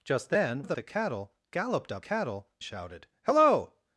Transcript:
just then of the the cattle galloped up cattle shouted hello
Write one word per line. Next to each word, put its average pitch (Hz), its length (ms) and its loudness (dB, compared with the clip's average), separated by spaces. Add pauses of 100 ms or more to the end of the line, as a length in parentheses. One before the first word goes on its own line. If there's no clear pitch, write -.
just - 260 -2
then 143 320 2
of 190 80 -12
the 170 80 -2
the 120 100 -6
cattle 143 520 -6 (160)
galloped 190 400 -4
up 101 140 -8
cattle 127 520 -6 (120)
shouted 90 440 -14 (180)
hello 277 500 4 (220)